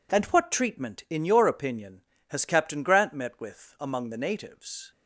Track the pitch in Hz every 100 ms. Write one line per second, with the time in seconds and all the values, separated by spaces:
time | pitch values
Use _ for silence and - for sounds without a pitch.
0 | _ 208 - 349 339 - 247 - 123 98
1 | _ 160 165 226 202 - 139 117 101 95
2 | _ _ _ 143 - 165 - 147 143 190
3 | 208 143 123 _ 110 - - _ 139 127
4 | 120 113 147 208 - 60 - - - _